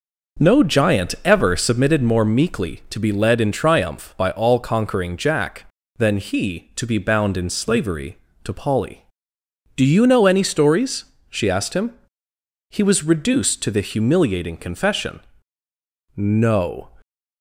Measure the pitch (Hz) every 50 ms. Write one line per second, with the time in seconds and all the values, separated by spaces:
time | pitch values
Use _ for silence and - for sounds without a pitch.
0 | _ _ _ _ _ _ _ - 147 170 240 302 254 160 - 139 139 - 156 98
1 | 87 - - - - 175 208 180 123 90 87 85 - - 117 117 131 143 160 151
2 | 123 113 113 113 110 107 110 123 160 180 - - 92 80 - - - - - 107
3 | 104 107 101 101 107 113 120 117 113 104 98 - - 156 165 147 92 82 73 -
4 | - - - - 95 92 - 98 110 120 123 120 - - 120 113 107 - - 98
5 | 90 87 87 85 - 147 156 131 90 - - - - - _ _ _ _ _ -
6 | 117 107 101 101 - - - 285 156 98 85 80 _ _ _ - 123 113 117 107
7 | 87 117 110 107 104 101 95 92 87 87 - - - - 226 233 156 101 85 73
8 | 67 69 - _ _ _ _ _ _ - 104 - - 143 139 120 90 - - -
9 | _ _ _ _ _ _ _ _ _ _ _ _ _ _ _ - 131 135 156 202
10 | 240 247 262 247 202 185 185 190 185 - - - 147 147 156 196 262 262 - -
11 | - _ _ _ _ _ - - - 98 90 98 - - - 180 214 233 - _
12 | _ _ _ _ _ _ _ _ _ _ _ _ _ _ - - 208 196 196 -
13 | 151 156 165 160 143 240 254 123 101 - - - - - 101 104 92 - - 110
14 | 110 120 156 190 170 110 92 87 85 87 80 - - 87 85 - - 202 202 -
15 | - - - - - - _ _ _ _ _ _ _ _ _ _ _ _ _ _
16 | _ _ _ - 101 101 104 110 113 113 110 101 87 78 55 - - - - -
17 | _ _ _ _ _ _ _ _